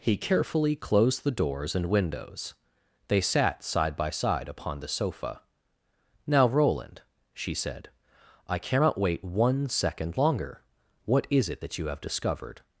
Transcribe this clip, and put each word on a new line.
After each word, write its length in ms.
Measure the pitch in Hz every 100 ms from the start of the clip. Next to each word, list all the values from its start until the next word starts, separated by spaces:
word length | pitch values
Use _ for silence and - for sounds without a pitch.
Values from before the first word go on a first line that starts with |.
He 140 | - 101
carefully 580 | - 185 170 160 151
closed 480 | 151 - 104 120 -
the 60 | 147
doors 460 | 117 76 69 73
and 100 | 92
windows. 680 | 87 104 87 64 - - - - _ _ _ _ _
They 140 | 101
sat 420 | - 151 110 -
side 320 | - 92 80
by 140 | 76 78
side 400 | - 117 73 73
upon 300 | 69 - 73
the 80 | 71
sofa. 540 | - 101 - 60 - _ _ _ _ _ _ _ _
"Now, 220 | - 143 123
Roland," 560 | 135 143 71 - - _ _ _
she 180 | - -
said, 360 | 76 - - - _ _ _ - _ -
"I 100 | 90
cannot 400 | - 131 151 -
wait 260 | 95 85
one 480 | 92 92 123 135 139
second 480 | - 85 - 82 104
longer. 460 | 151 123 69 - _ _ _ _
What 220 | - 135 -
is 180 | 139 85
it 140 | 76
that 180 | 80 -
you 80 | 76
have 160 | 71
discovered?" 580 | - - 101 76 58 - _ _